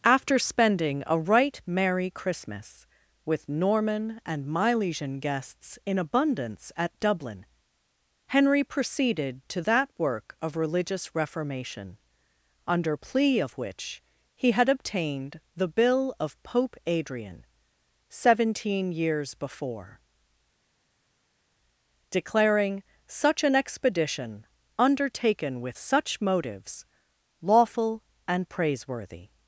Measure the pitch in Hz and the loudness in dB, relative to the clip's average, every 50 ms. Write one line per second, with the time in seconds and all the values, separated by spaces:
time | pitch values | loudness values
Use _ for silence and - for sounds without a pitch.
0 | - 226 254 269 - - 277 247 - - - - 233 220 202 170 165 147 139 139 | 8 6 6 6 4 2 2 2 2 0 2 4 4 4 4 2 0 0 -2 -2
1 | - - 165 165 156 175 214 240 269 294 - - _ 180 175 190 190 185 185 185 | 0 0 0 0 4 4 6 6 4 4 -2 -8 _ -2 0 0 2 2 2 0
2 | 185 185 _ - - 190 170 - - - 104 104 110 - - - - _ _ _ | -2 -4 _ -4 -4 -4 -4 -4 -6 -10 -10 -10 -12 -14 -20 -20 -20 _ _ _
3 | _ _ _ _ _ 156 160 151 - - 147 156 180 196 214 214 214 214 214 214 | _ _ _ _ _ -2 -2 -2 -2 -4 -2 0 2 2 2 2 2 0 -2 -2
4 | 220 220 220 226 _ - 160 147 135 139 156 165 196 233 240 226 208 180 156 - | -4 -6 -8 -8 _ -6 -4 -4 -4 -2 0 2 2 2 2 2 0 -2 -2 -4
5 | 151 135 135 135 143 147 143 135 139 - - _ - - - - _ 196 190 196 | -4 -6 -6 -4 -2 -2 -2 -2 -4 -8 -16 _ -16 -16 -16 -10 _ -2 0 0
6 | 170 147 - 247 302 311 254 151 123 113 104 - - - - - 170 170 _ _ | 0 2 2 2 2 2 0 0 -4 -6 -8 -10 -14 -12 -6 -4 -4 -4 _ _
7 | - 208 208 165 147 120 104 92 - _ _ _ _ _ _ _ _ _ _ _ | 0 0 0 0 -4 -8 -10 -10 -16 _ _ _ _ _ _ _ _ _ _ _
8 | _ _ _ _ _ _ - 277 277 277 277 285 277 _ - 285 247 - - - | _ _ _ _ _ _ 4 4 6 6 4 2 0 _ -2 -4 -4 -2 0 0
9 | 269 247 214 156 143 135 127 131 _ _ - 185 160 208 226 247 277 269 _ - | 0 0 0 0 -2 -4 -6 -10 _ _ -6 -4 0 2 2 2 2 -2 _ -2
10 | 170 139 120 110 _ - - _ 160 160 143 160 160 156 165 180 175 - 196 185 | -2 0 0 -2 _ -14 -12 _ -8 -6 -2 -2 -2 0 0 0 0 -2 -4 -6
11 | - - _ 165 156 - - 165 151 143 135 127 127 - - - 98 95 92 _ | -6 -6 _ -4 -4 -2 -4 -8 -6 -6 -6 -6 -8 -10 -10 -12 -12 -14 -16 _
12 | _ _ _ _ _ _ _ _ _ _ _ _ _ - 175 170 160 165 151 - | _ _ _ _ _ _ _ _ _ _ _ _ _ -2 0 0 0 -2 -4 -4
13 | - - - 262 285 277 262 214 147 123 - - 120 98 - - - - - - | -6 -2 0 2 2 4 4 2 0 -2 -4 -8 -8 -8 -8 -10 -12 -12 -12 -16
14 | _ _ _ _ _ _ _ _ - 254 196 226 247 240 277 262 _ - - 190 | _ _ _ _ _ _ _ _ 2 2 4 4 4 4 2 0 _ -6 -4 -2
15 | 165 151 143 135 135 139 - 160 _ _ _ 165 190 165 - - 233 247 254 262 | -2 -2 -4 -6 -8 -10 -12 -16 _ _ _ -4 -4 -2 2 2 2 4 2 2
16 | 269 262 - _ 160 147 - _ _ - - 247 262 247 - - _ 170 175 165 | 0 -2 -4 _ -6 -6 -6 _ _ -2 0 0 0 0 -6 -8 _ -2 -2 -2
17 | 151 - 135 120 110 98 87 - - _ _ _ _ _ _ _ _ _ _ _ | -2 -4 -8 -10 -10 -10 -14 -16 -20 _ _ _ _ _ _ _ _ _ _ _
18 | _ _ - - - 247 226 214 233 220 214 - - 214 202 196 190 185 170 160 | _ _ -16 2 4 4 4 4 2 0 -2 -2 -2 -2 -2 -2 -2 -4 -2 -2
19 | 165 160 156 151 143 135 - _ 147 131 - - 147 131 117 107 90 - - _ | 0 0 0 -2 -4 -8 -8 _ -10 -10 -8 -8 -6 -6 -6 -8 -12 -16 -20 _
20 | _ _ _ _ _ _ _ _ _ _ _ _ _ _ _ _ _ _ _ _ | _ _ _ _ _ _ _ _ _ _ _ _ _ _ _ _ _ _ _ _
21 | _ _ _ _ _ _ _ _ _ _ _ _ _ _ _ _ _ _ _ _ | _ _ _ _ _ _ _ _ _ _ _ _ _ _ _ _ _ _ _ _
22 | _ _ - 185 - - - 220 214 214 208 208 202 196 196 196 _ _ _ _ | _ _ -4 -4 -4 0 2 2 4 4 4 2 2 0 -2 -6 _ _ _ _
23 | _ _ - - - 294 311 - - 285 269 269 262 - - - - 254 180 170 | _ _ -6 2 2 2 2 4 2 4 4 4 2 0 -8 0 0 0 2 2
24 | 156 143 - - 127 113 107 101 - _ _ _ _ _ _ - 247 269 277 262 | 0 0 -2 -6 -8 -8 -10 -14 -16 _ _ _ _ _ _ 2 4 4 4 2
25 | 277 262 - - - 226 208 - 160 139 131 120 120 127 - - - - 262 294 | 0 -4 -4 0 0 0 0 0 -4 -6 -4 -4 -6 -8 -8 -8 -2 0 0 0
26 | - - - - 214 190 190 180 147 123 101 95 - - - - - _ _ _ | 0 -2 -6 -2 0 0 0 0 0 -4 -8 -10 -12 -14 -16 -16 -16 _ _ _
27 | _ _ _ _ _ _ _ _ - 180 208 233 233 - - 240 226 226 226 220 | _ _ _ _ _ _ _ _ 0 4 6 6 6 4 0 -4 -2 -2 -4 -8
28 | _ _ _ _ _ - 180 180 180 _ - - 170 151 139 120 - - 127 117 | _ _ _ _ _ -2 -2 -2 -2 _ -2 0 0 0 0 -2 -4 -8 -8 -8
29 | 101 - - 87 92 _ _ _ _ | -8 -10 -14 -18 -18 _ _ _ _